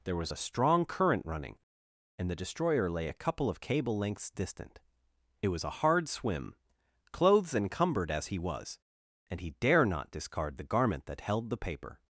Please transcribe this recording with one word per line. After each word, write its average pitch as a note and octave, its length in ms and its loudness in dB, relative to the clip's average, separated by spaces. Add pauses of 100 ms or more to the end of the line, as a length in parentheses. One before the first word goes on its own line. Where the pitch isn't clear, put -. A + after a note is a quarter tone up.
There F2+ 120 -2
was E2 180 -2
a D2+ 60 -6
strong D#3+ 480 2
current E3 400 0
running D2+ 340 -6 (600)
and F2+ 100 0
the F2 60 0
destroyer G#2 560 0
lay E2 180 -2
a C#2+ 80 -4
couple - 360 0
of - 100 -6
cable B2 380 0
lengths G2+ 320 -4
distant. - 500 -8 (640)
It G2+ 80 2
was E2+ 140 -2
a D2+ 60 -4 (120)
hard D#3+ 260 4
swim, C#2+ 480 -4 (560)
clothes F#3 420 6
encumbered G#2 560 2
as D2+ 180 -2
he G2 100 -2
was, E2 400 -6 (520)
and F2 120 -6
he E2+ 80 -6 (100)
dare D3 240 6
not E2+ 260 0
discard D2+ 460 -6
the D#2+ 80 -10
garment A2 420 0
that C#2+ 140 -8
held A2 300 -2
the A2+ 80 -4
paper. C2+ 420 -8 (160)